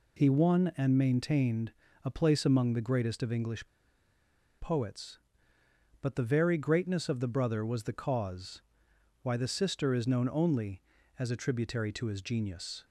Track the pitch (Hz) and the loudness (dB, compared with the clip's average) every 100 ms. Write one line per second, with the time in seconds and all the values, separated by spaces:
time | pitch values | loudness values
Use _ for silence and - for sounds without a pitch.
0 | _ - 139 139 170 175 185 - 135 131 | _ 2 4 6 6 4 2 0 2 4
1 | 131 123 - 151 127 113 110 _ _ _ | 4 2 2 2 2 0 -4 _ _ _
2 | 135 - 160 147 156 131 120 120 113 127 | -10 0 2 4 4 4 4 0 0 0
3 | 117 - 117 117 113 113 - _ _ _ | 0 -4 -4 -2 -4 -6 -10 _ _ _
4 | _ _ _ _ _ _ - 160 104 - | _ _ _ _ _ _ -4 -2 -2 -8
5 | - - _ _ _ _ _ _ _ _ | -18 -18 _ _ _ _ _ _ _ _
6 | 139 - 117 147 170 170 143 165 185 180 | -6 -2 0 2 2 0 2 0 2 -4
7 | - 127 123 127 123 110 110 120 120 113 | -2 -2 -2 0 0 0 -2 -4 -6 -6
8 | - 123 98 92 95 - _ _ _ _ | -4 -2 -4 -8 -14 -18 _ _ _ _
9 | _ _ 131 120 127 - 196 - 139 127 | _ _ -4 -2 -4 -2 -2 0 0 0
10 | 117 127 123 151 170 131 104 92 _ _ | 2 0 0 0 2 0 -2 -10 _ _
11 | _ - 123 120 - 120 113 120 107 104 | _ -8 -6 -4 -4 -2 -4 -2 -4 -4
12 | 113 101 95 117 104 85 - - _ | -6 -6 -4 -2 -2 -6 -12 -14 _